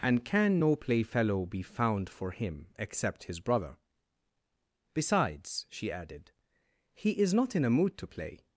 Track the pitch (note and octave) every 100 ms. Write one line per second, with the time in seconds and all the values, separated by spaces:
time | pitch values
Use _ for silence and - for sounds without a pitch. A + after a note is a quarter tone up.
0 | B2+ B2 - G3+ G#3 F#3 D#3 D3 - A#2
1 | A2+ A#2+ A2 G2 F2+ F#2+ F2+ - A#2 G2+
2 | F#2 - F#2 - G#2+ D2+ E2 - G#2 -
3 | G#2+ - - F2 G#2 A#2+ D#2 - _ _
4 | _ _ _ _ _ _ _ _ _ -
5 | D3+ G3+ A2 D2 - - - - G#2+ F2
6 | D#2+ C#2+ - _ _ _ _ _ _ -
7 | G#3+ G3 G3 G#3 B3+ F#3 B2 B2 F#3+ -
8 | - - D#2 - _